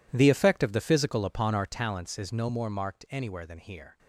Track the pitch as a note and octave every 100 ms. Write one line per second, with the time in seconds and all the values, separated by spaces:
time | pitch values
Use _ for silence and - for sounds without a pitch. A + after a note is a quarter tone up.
0 | _ A#2+ C#3 C3 G3+ - B2 G#2+ - D#3+
1 | C#3 A#2 F#2+ - A2 G#2 G2 - A#2 F#2+
2 | E2+ - F#2+ A#2 A#2 A#2 A2+ G2+ G2 -
3 | - C3+ A#2+ F#2 E2 E2+ - F2+ - _